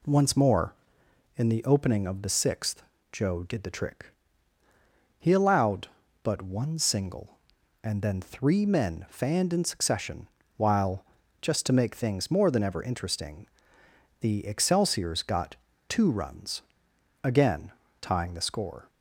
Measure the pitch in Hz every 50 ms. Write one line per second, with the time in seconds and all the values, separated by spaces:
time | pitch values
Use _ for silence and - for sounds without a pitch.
0 | - 147 143 143 143 135 - 139 139 135 110 85 80 92 - _ _ _ _ _
1 | _ _ _ _ _ _ _ - 117 117 113 113 - 127 143 143 - 131 113 104
2 | 98 90 95 95 101 95 - - - 135 - _ - - - - - _ _ _
3 | _ _ - - 107 95 87 87 90 - - 95 - 92 - - 101 - - _
4 | - - _ _ _ _ _ _ _ _ _ _ _ _ _ _ _ _ _ _
5 | _ _ _ _ - 165 185 190 196 196 196 160 117 107 98 92 - - _ _
6 | _ _ _ _ _ 113 101 95 98 92 92 104 131 156 160 156 - - - 104
7 | 95 90 - 62 - - _ _ _ _ _ _ _ _ _ _ - 113 104 101
8 | 98 107 95 92 - - - - 127 143 180 202 208 202 202 160 113 87 82 82
9 | 87 - - - 123 131 160 185 185 175 170 170 170 - - _ - - 123 -
10 | - - 78 - - _ _ _ _ _ _ - 107 104 104 101 98 95 92 92
11 | _ _ _ _ _ _ _ _ - - 151 - - - 127 127 123 110 - -
12 | 123 110 101 92 - - 156 196 208 180 127 113 101 98 90 - - 123 123 -
13 | - 90 - - - 73 76 78 104 _ _ _ _ _ _ _ - _ _ _
14 | _ _ _ _ - 110 104 104 - 104 104 - - - 180 196 202 - - 113
15 | 90 82 80 - - - 98 87 85 - - _ _ _ _ _ _ _ - -
16 | 220 180 120 98 80 67 71 82 92 - - - _ _ _ _ _ _ _ _
17 | _ _ _ _ - 135 120 143 143 120 82 73 78 90 - _ _ _ _ _
18 | - - 95 87 85 90 87 82 - - - 113 104 87 67 62 - _ _ _